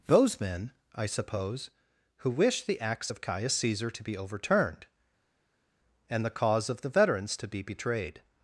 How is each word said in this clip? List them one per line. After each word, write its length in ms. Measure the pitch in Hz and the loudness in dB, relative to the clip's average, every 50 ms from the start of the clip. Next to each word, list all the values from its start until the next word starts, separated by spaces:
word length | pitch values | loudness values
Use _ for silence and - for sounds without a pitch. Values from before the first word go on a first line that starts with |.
| _ | _
Those 340 | - 143 214 269 233 - - | 6 6 8 8 6 2 -2
men, 320 | 104 95 90 87 101 127 _ _ _ _ - | -4 -4 -4 -4 -6 -8 _ _ _ _ -6
I 100 | - 107 | -4 -4
suppose, 640 | 104 - - 110 - - 101 95 98 117 135 - - _ _ _ _ _ _ _ _ _ | -2 -2 -4 -4 -2 -4 -4 -2 -4 -4 -6 -10 -14 _ _ _ _ _ _ _ _ _
who 120 | _ - 135 | _ -2 -2
wish 340 | 120 135 196 254 240 - - | 2 4 4 2 2 0 -4
the 160 | - 202 - | -4 -4 -2
acts 320 | 113 110 113 - - - | -2 -4 -4 -4 -4 -8
of 120 | - - | -8 -6
Caius 340 | - - 90 95 110 127 - | -4 -4 -4 -2 0 -2 0
Caesar 360 | - - 117 107 95 113 117 | 0 0 0 0 0 -4 -6
to 120 | - - | -6 -8
be 140 | 110 110 107 | -8 -8 -6
overturned, 720 | 95 98 95 104 101 - - 190 208 156 90 78 - - _ _ _ _ _ _ _ _ _ _ _ _ _ _ _ _ _ _ _ _ _ _ _ _ _ | -6 -6 -8 -8 -8 0 2 4 4 4 2 -4 -10 -20 _ _ _ _ _ _ _ _ _ _ _ _ _ _ _ _ _ _ _ _ _ _ _ _ _
and 160 | 120 110 110 | -2 -2 -2
the 60 | 113 | -2
cause 380 | - - 123 110 107 113 107 - | -2 0 2 2 2 2 0 -2
of 120 | 123 - | -6 -6
the 80 | - 139 | -6 0
veterans 480 | - 190 214 185 123 95 98 104 - | 4 4 4 6 4 -2 -2 -4 -6
to 100 | - - | -8 -8
be 140 | 101 - 98 | -8 -6 -6
betrayed. 600 | 95 - 104 - - 123 117 110 92 80 - - _ _ _ _ | -6 -6 -8 -6 -4 -2 -2 -2 -4 -6 -10 -14 _ _ _ _